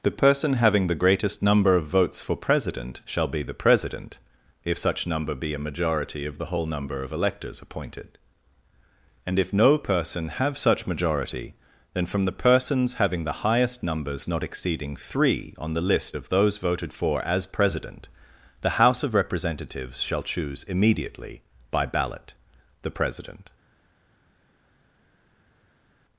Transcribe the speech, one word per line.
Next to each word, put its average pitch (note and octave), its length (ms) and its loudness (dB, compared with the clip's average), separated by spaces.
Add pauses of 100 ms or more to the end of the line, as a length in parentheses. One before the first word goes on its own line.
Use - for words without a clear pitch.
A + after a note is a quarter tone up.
The - 80 2
person C#3 420 4
having G#2 340 4
the E2+ 160 0
greatest F#2+ 420 2
number G2+ 320 6
of F2 80 2
votes E2+ 380 2
for F2 160 -2
President F#2 680 -2
shall D#2+ 240 -2
be D2 160 -4
the C2 100 -8
President, F#2 640 0 (440)
if F2 140 -2
such - 280 0
number D#2+ 300 -2
be D2+ 180 -4
a C#2+ 60 -4
majority D2+ 680 -2
of D2 120 -8
the D#2+ 80 -6
whole E2+ 220 -2
number C#2 360 -4
of C2 80 -8
electors D2+ 500 -4
appointed; - 560 -12 (1120)
and F#2 100 0
if F#2 160 0
no A#2+ 240 6
person E2+ 520 -2
have C3+ 280 -4
such - 300 2
majority, D2 680 -2 (380)
then F2+ 100 0
from G2 180 -2
the F#2 80 0
persons B2+ 640 2
having F2 320 0
the D#2 180 -4
highest A#2+ 400 0
numbers D2 420 -4
not E2+ 160 0
exceeding D2+ 540 -4
three F#2 600 -2
on D#2+ 160 -4
the E2+ 140 0
list F2 300 0
of C#2 140 -8
those G2+ 300 2
voted F2 340 -2
for D#2 300 0
as F2+ 240 0
President, - 640 -2 (500)
the - 160 0
House B2 260 6
of A#2 120 -2
Representatives D#2 880 -2
shall D2+ 200 -2
choose D2 420 -4
immediately, D#2 760 0 (300)
by D2 160 2
ballot, B1+ 480 -4 (480)
the - 80 -4
President. - 600 -6 (2750)